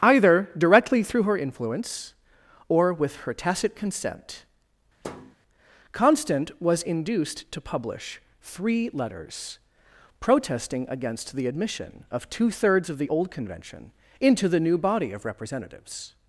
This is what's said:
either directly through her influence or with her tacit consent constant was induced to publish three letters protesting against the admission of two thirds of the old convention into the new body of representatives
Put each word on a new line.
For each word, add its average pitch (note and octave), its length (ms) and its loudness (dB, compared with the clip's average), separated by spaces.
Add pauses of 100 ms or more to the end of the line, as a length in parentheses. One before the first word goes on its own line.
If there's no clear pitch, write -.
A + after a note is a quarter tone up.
either G3 560 6
directly G#3 460 6
through A#3 200 0
her G3+ 140 2
influence C3 760 -6 (540)
or F3 260 4
with D3+ 240 -2
her - 160 -8
tacit F#3+ 420 -2
consent - 720 -8 (1500)
constant E3+ 680 2
was E3+ 220 2
induced E3 720 -4
to D3 100 -10
publish - 580 -8 (220)
three A#3 500 -2
letters A#2 680 -8 (640)
protesting C3 680 0
against B2 460 -6
the B2+ 120 -2
admission - 640 -6
of A#2+ 180 -6
two A3+ 220 0
thirds F#3+ 380 2
of C#3+ 80 -6
the C#3+ 120 -6
old E3+ 220 0
convention F2 600 -12 (280)
into A#3 280 4
the E3+ 120 2
new E3 180 2
body F#3+ 340 -2
of G#2 120 -10
representatives - 920 -10 (140)